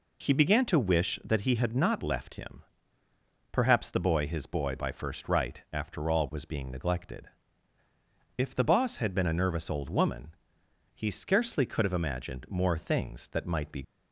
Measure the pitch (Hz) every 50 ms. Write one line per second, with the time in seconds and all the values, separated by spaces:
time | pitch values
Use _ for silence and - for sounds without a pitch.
0 | _ _ _ _ - - 139 139 147 156 208 247 262 - - 147 113 92 90 85
1 | 87 - - - - - 113 104 101 127 123 110 123 107 113 127 160 214 - -
2 | - 76 71 - - - - - - - - - - _ _ _ _ _ _ _
3 | _ _ _ _ _ _ _ _ _ _ - 127 117 127 123 117 - - - 95
4 | 85 92 82 78 76 71 82 78 69 - - 82 71 69 65 64 67 67 67 -
5 | 69 69 71 - - - 90 82 64 62 - - - _ - 76 73 - - 76
6 | 76 80 80 80 76 67 73 73 - _ 78 71 65 65 64 67 - 87 90 85
7 | - - 60 - - - _ _ _ _ _ _ _ _ _ _ _ _ _ _
8 | _ _ _ _ _ _ _ - 139 - - - 123 127 170 226 262 233 - -
9 | 117 101 90 95 90 85 - 85 92 92 82 82 - - 80 73 71 76 85 131
10 | 185 - 64 58 62 76 - _ _ _ _ _ _ _ _ _ _ _ _ -
11 | - 214 - - - - 190 220 233 - - - 131 - - - 104 95 92 87
12 | 85 73 65 64 - - 65 67 - - 98 90 92 92 85 80 - - 160 131
13 | 73 57 57 58 - - - 85 - 87 85 78 73 - - 69 69 _ _ _
14 | _ _